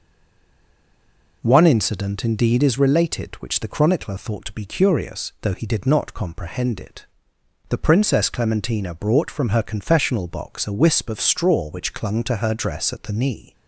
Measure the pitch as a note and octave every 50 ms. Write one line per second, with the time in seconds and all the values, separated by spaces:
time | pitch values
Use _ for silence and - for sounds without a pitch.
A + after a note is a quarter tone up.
0 | _ _ _ _ _ _ _ _ _ _ _ _ _ _ _ _ _ _ _ _
1 | _ _ _ _ _ _ _ _ - A2+ B2+ D3+ F3 E3+ C3 A2 - - - F#2
2 | G2+ G2 G2+ - - A#2 A2+ G2+ A#2+ A2+ A#2 B2 D3 C#3 A2 B2+ C#3 C3+ C#3+ E3
3 | E3+ D#3+ - - - - - - - - - - - A2 - - D3 E3 F#3 -
4 | - - G2 G2 - - G#2+ - - - - A2 G#2 - - - F#3 G3+ E3+ A2+
5 | E2 - - - - - _ _ - G#2 F2+ - - G2+ A#2 G2+ - C3 D3+ D3+
6 | - - - - G#2 E2+ D#2+ - E2+ D#2+ - B2 B2 B2+ A2 - - - _ -
7 | - _ _ _ _ _ _ _ _ _ _ _ _ _ A#2+ - - - D#3+ G3+
8 | G#3 - - A2 G2 - - - A#2+ A2 A2+ G#2+ G2 A2+ A2+ G#2+ G2 F2+ E2+ -
9 | - G#2 A2+ C#3+ F3+ - - - C3+ A2 G2+ A#2 - - A2 G#2 - - - D#3
10 | - - C3 G#2 F2+ E2+ - D#2+ - - _ - - A2 G2+ G#2 D3 E3+ - -
11 | - - A2 - - - - - E3+ F#3 E3 G2+ D#2 D2+ D#2+ F2+ - - - -
12 | - G2+ G#2 A2+ A#2 - A#2+ F#2+ A#2+ A2 A2 A2 - G2 D2 - - - - -
13 | - - G2+ G#2+ B2+ C#3 G#2+ - - - _ _ _